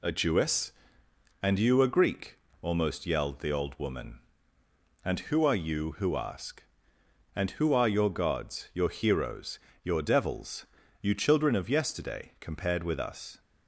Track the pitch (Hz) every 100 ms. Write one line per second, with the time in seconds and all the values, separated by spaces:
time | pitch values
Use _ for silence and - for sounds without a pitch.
0 | 87 82 82 85 151 - - _ - _
1 | _ _ _ _ 98 98 113 127 131 147
2 | 160 - - - _ - 87 85 80 -
3 | 87 78 71 67 73 73 71 - 71 64
4 | 58 55 _ _ _ _ _ _ _ _
5 | 92 90 - 151 151 110 80 78 80 80
6 | 95 69 53 - - - _ _ _ _
7 | _ _ _ - 98 - 151 131 117 104
8 | 104 87 85 64 55 - - 87 87 -
9 | 110 87 64 52 - - - _ 90 82
10 | 78 135 90 55 52 - - _ _ _
11 | 101 101 - 151 147 107 90 143 139 -
12 | - 53 - _ - 78 90 87 85 73
13 | 53 - - - _ _